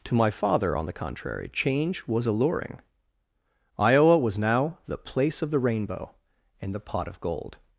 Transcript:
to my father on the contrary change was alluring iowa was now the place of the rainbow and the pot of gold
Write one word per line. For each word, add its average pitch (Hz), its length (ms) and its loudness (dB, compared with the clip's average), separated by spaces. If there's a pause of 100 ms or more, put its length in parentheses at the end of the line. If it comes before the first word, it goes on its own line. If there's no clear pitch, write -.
to - 100 -2
my 110 160 4
father 113 440 0
on 80 120 -2
the - 60 -8
contrary 55 560 -8
change 147 580 -2
was 120 200 0
alluring 120 540 -2 (960)
iowa 147 400 6
was 110 200 0
now 123 480 2
the - 120 -6
place - 440 -2
of 151 100 -4
the 147 80 2
rainbow 110 560 -2 (440)
and 98 140 -6
the 101 60 -6
pot - 280 -6
of - 120 -12
gold - 380 -6 (200)